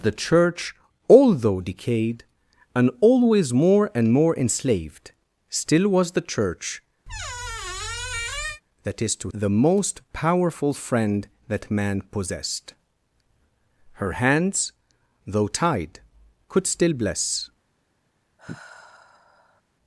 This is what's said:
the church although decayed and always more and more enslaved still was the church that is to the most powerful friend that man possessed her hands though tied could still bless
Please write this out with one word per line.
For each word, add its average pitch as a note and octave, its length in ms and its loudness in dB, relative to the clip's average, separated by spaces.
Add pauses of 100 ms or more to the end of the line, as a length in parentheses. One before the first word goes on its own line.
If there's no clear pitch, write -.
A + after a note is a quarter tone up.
the G#2+ 100 0
church - 600 0 (360)
although C#3 520 8
decayed A2+ 600 -4 (520)
and B2 140 4 (120)
always A3 520 4
more F#3+ 400 4
and A2+ 180 2
more D3+ 260 4
enslaved A2 760 -2 (380)
still F3 380 0
was F3+ 240 0
the F3 100 -2
church - 600 -6 (2000)
that - 180 -8
is A2 140 -4
to F#2 160 -10
the G2+ 180 -4
most D#3+ 520 0 (120)
powerful E3 600 -2
friend G#2 540 -2 (200)
that - 240 -6
man G2+ 300 -2 (100)
possessed F#2 600 -8 (1200)
her F#2 200 -4
hands C#3+ 580 -2 (540)
though G#2 220 0
tied A2 520 -4 (480)
could F#3 180 0
still E3+ 280 0
bless - 560 -6 (2500)